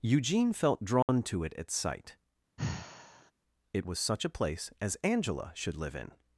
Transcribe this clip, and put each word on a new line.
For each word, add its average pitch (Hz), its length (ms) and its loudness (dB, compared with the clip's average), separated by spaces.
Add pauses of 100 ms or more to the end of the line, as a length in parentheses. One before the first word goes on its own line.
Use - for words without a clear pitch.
Eugene 151 480 4
felt 151 320 2
drawn 127 380 4
to 92 220 -2
it 78 160 -4
at - 100 -10
sight. - 460 -4 (1600)
It 90 140 0
was 90 160 -4
such - 240 -2
a 170 40 0
place - 520 -4
as 104 200 -2
Angela 165 540 0
should 78 220 -6
live 76 180 -4
in. 57 160 -10 (260)